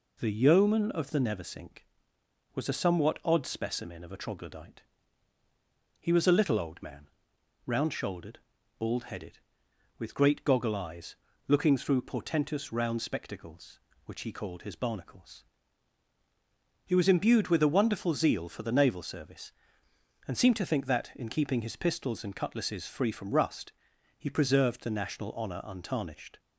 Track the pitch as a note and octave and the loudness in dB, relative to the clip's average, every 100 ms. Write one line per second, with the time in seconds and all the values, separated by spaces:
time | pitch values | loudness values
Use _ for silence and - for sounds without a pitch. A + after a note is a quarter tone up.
0 | _ _ A2+ G#2+ C3 F3+ G#3 A3 G#3 F3+ | _ _ -4 4 6 6 6 2 0 -4
1 | C#3+ D3 A#2+ G2+ F2 - E2 - _ _ | -4 -2 0 -2 -8 -12 -14 -20 _ _
2 | _ _ _ _ _ - A#2+ C3 F3 F3 | _ _ _ _ _ -6 -4 0 2 4
3 | D3 - - D#3+ C3+ - G2+ - F2+ E2+ | 2 0 0 0 0 -6 -6 -6 -8 -12
4 | E2+ F#2+ - F2+ E2+ D#2+ D#2 - _ _ | -12 -10 -8 -8 -10 -12 -16 -20 _ _
5 | _ _ _ _ _ _ _ _ _ _ | _ _ _ _ _ _ _ _ _ _
6 | - E3+ F3+ F3+ - A2 E2 E2 D#2 C#2+ | 2 4 6 4 4 0 0 -8 -12 -12
7 | D2+ _ _ _ _ _ - A#2+ D3+ - | -20 _ _ _ _ _ -2 0 0 -2
8 | G#2+ F2+ F#2+ - _ _ _ _ A2+ B2 | -4 -6 -10 -16 _ _ _ _ -2 -2
9 | - F#2+ E2 - _ _ _ _ _ _ | -4 -10 -10 -16 _ _ _ _ _ _
10 | A2+ - C#3+ C#3+ - B2+ A#2 G#2 E2+ E2+ | -8 2 4 4 2 2 2 -2 -4 -10
11 | - - _ _ - C#3+ D#3 C3+ - C3 | -14 -18 _ _ 2 4 4 2 2 0
12 | - A#2+ - D#3 C#3+ D3 - A#2 A#2 A#2 | 0 -6 -2 -2 -2 -6 -4 -2 -2 -2
13 | - B2+ - G2 E2+ E2+ - - _ _ | -4 -6 -6 -12 -12 -16 -20 -20 _ _
14 | - - A#2+ - G2+ F2 G#2 F2+ A#2+ G#2+ | -14 -8 -8 -6 -8 -6 -10 -4 -4 -4
15 | - G2 - - _ _ _ _ _ _ | -10 -20 -20 -20 _ _ _ _ _ _
16 | _ _ _ _ _ _ _ _ _ F3+ | _ _ _ _ _ _ _ _ _ 4
17 | E3+ F3+ G#3+ A#3+ F3 E3 D3+ E3+ A3 G#3 | 6 4 6 4 4 4 6 4 4 2
18 | F3+ C3 D#3 G2+ E2+ - A2+ B2+ C#3 F#2 | 0 2 2 2 -2 -6 0 4 4 2
19 | - F2 E2 F2+ - _ _ _ _ _ | -10 -12 -14 -16 -18 _ _ _ _ _
20 | _ _ - B2+ B3+ A3+ F3 C#3+ C3+ B2 | _ _ -6 2 2 2 0 -2 0 -2
21 | - - A2+ - D3 B2+ A2+ - - - | -2 -10 -4 -2 0 -2 -2 -2 -2 -2
22 | C3 A2 G#2 - D3+ A#2 - G2 - - | -4 -4 -6 -6 -6 -4 -6 -6 -10 -2
23 | A#2+ - G2 C#3+ C3+ - - _ _ _ | -2 -2 -2 0 0 -4 -16 _ _ _
24 | _ _ C#3+ - B2+ C#3 B2+ - A#2+ G#2+ | _ _ -4 0 2 4 2 0 -4 -2
25 | F#2+ - G#2+ - G#2+ F2+ - F#2+ - B2 | -4 -6 -8 -6 -6 -6 -8 -12 -4 -4
26 | F2+ D2+ - - _ | -4 -10 -18 -20 _